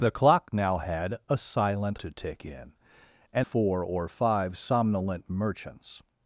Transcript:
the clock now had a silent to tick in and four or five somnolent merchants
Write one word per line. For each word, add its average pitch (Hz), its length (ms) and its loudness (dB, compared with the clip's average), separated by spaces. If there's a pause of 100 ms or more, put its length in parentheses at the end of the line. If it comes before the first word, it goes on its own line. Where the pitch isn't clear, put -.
the 120 80 4
clock 151 420 4
now 95 280 2
had 87 400 -4 (100)
a 143 80 2
silent 101 600 0
to 95 120 -10
tick - 360 -10
in 76 260 -14 (640)
and 127 120 2
four 101 420 2
or 87 240 -2
five 98 480 0
somnolent 98 720 0
merchants 92 760 -6 (240)